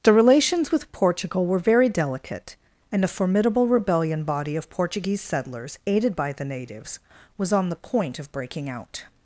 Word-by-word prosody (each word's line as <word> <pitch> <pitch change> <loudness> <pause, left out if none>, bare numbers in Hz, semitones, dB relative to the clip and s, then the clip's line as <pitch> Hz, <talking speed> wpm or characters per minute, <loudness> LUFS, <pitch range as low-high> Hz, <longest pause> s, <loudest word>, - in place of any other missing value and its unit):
The 220 - +8
relations 280 +8 +6
with 315 - -1
Portugal 185 0 0
were 185 +1 +1
very 230 +7 +5
delicate; 155 - -5 0.4
and 200 -2 +1
a - - +4
formidable 210 +6 +2
rebellion 165 -10 +1
body 150 0 -3
of 160 - -5
Portuguese 190 +2 -3
settlers, 130 0 -6
aided 210 +2 +1
by 145 -2 -3
the 140 +1 -8
natives, 125 -5 -10 0.4
was 195 -1 -2
on 190 -3 +2
the 170 - -4
point 170 - -3
of 145 -1 -12
breaking 140 +2 -8
out. 125 -3 -10
180 Hz, 170 wpm, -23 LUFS, 145-210 Hz, 0.4 s, The